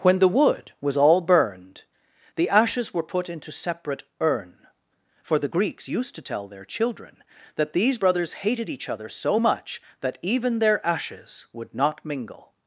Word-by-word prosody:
When 185 0 +6
the 185 0 +7
wood 275 +11 +3
was 140 0 -1
all 155 +6 +7
burned, 110 - +2 0.5
the 170 - +1
ashes 225 +3 +4
were 170 - -1
put 180 +2 -4
into 160 -2 -9
separate 165 -5 -5 0.2
urn, 140 - -1 0.6
for 155 - +1
the 145 - -2
Greeks 190 +7 -2
used 250 +1 -3
to 160 - -11
tell 100 -5 -5
their 100 -1 -15
children 230 - -4 0.4
that 150 0 -2
these 235 +7 +2
brothers 180 -5 +2
hated 230 +3 -2
each 285 - -6
other 110 0 -6
so 215 +2 0
much 230 - 0 0.2
that - - -4
even 235 +4 0
their 215 -4 +3
ashes 170 -4 -4
would 115 0 -11
not 150 +3 0
mingle. 135 -7 -8
170 Hz, 170 wpm, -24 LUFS, 145-215 Hz, 0.6 s, the